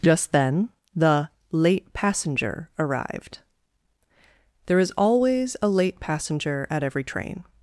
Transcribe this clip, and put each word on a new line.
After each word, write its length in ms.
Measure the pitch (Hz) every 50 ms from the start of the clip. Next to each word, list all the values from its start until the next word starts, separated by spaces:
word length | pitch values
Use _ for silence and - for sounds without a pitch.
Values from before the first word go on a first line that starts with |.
Just 300 | - 175 160 156 - -
then 380 | - 143 135 131 139 175 214 - _ _ _ _ _
the 340 | 165 160 160 151 147 151 - _ _ _ _
"late 420 | - 160 160 170 190 - _ _ _
passenger" 760 | - - 202 196 - - 156 139 135 - 104 - - 160 _ _ -
arrived. 600 | 156 143 135 120 - - - - - - - - _ _ _ _ _ _ _ _ _ _ _ _ _ _ _ _ _ _ _ _ _ _ _ _ _
There 140 | - 180 185
is 120 | 190 - -
always 580 | - 202 214 233 247 254 254 254 254 254 254 - -
a 80 | - 208
late 300 | 196 185 180 185 - -
passenger 720 | - - 156 151 - - 156 151 - 156 143 139 139 -
at 140 | 160 151 147
every 200 | 135 - 139 131
train. 420 | - - 92 - - - 180 180 _ _ _